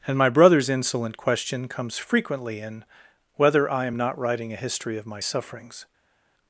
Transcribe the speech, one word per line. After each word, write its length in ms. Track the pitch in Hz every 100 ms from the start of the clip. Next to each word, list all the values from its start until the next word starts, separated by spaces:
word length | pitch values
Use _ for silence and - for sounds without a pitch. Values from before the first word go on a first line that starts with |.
| -
And 100 | 135
my 120 | 131
brother's 400 | 123 180 160 131
insolent 500 | 131 127 127 117 -
question 500 | - 120 - 127 127
comes 320 | - 120 -
frequently 640 | - 233 233 139 120 107
in, 240 | 110 110 - - _ _ _
Whether 360 | - 147 151 143
I 160 | 131 127
am 100 | 120
not 220 | 120 135
writing 360 | 120 120 113
a 40 | 107
history 400 | 127 - 120 110
of 80 | 107
my 160 | 104
sufferings? 680 | - 135 - 120 117 - - _ _ _ _ _